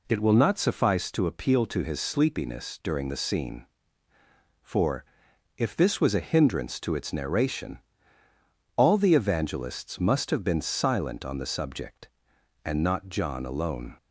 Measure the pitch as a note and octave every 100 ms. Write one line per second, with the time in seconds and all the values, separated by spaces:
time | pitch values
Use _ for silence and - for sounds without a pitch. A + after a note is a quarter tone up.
0 | - G#2+ G#2+ A2 G#2 - - - A2+ F#2
1 | - - F2 - C3+ B2+ A2+ G2+ C#2+ D2
2 | - C#3 D#3 - B1+ A#1+ - - F2+ D2
3 | C2+ C#2 - F#2 B1+ A#1 - _ _ _
4 | _ _ _ _ _ _ _ A2 E2 C2
5 | - _ _ _ _ _ A#2 - F#3+ -
6 | C3+ G2 - D#3+ C#3+ E2+ B1 - - D2+
7 | - D2+ C#2 F2+ B2+ - - - _ _
8 | _ _ _ _ _ _ _ - C#3 G3+
9 | G3 D#3 G2 E2 D#2+ D2 B1+ - - -
10 | F2+ C3+ - C#3+ F2+ E2 - - C3+ A#2
11 | C#2 A#1 C2+ C2+ B1+ - D2 - B1+ _
12 | - _ _ _ _ _ - D2+ E2+ F#2+
13 | F#2 G2+ D#2+ C2 C2 C#2 E2 B1+ A#1+ -
14 | _